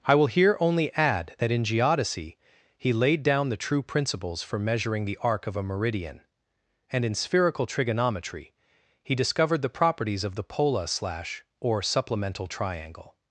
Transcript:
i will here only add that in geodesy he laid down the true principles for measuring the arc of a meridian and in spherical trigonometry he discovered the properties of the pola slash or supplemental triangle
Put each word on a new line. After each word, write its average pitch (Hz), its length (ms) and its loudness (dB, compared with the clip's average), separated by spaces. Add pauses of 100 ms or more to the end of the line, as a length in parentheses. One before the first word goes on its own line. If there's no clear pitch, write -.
i 139 100 8
will 147 120 6
here 185 320 4
only 170 340 2
add 117 460 2
that 117 120 2
in 120 140 2
geodesy 113 720 0 (400)
he 127 160 0
laid 135 300 2
down 139 260 2
the 110 80 -2
true 143 260 0
principles 92 600 -4
for - 160 -4
measuring 110 460 -2
the 101 160 -4
arc 113 260 0
of 101 100 -4
a 101 60 -2
meridian 98 580 -4 (720)
and 127 100 0
in 107 120 0
spherical 170 520 2
trigonometry 113 880 -2 (500)
he 135 120 -2
discovered 151 480 0
the 135 60 -2
properties 107 540 0
of 95 120 -4
the 104 80 -6
pola 127 440 -2
slash - 560 -6 (160)
or 110 240 0
supplemental 101 640 -2
triangle 82 680 -8 (140)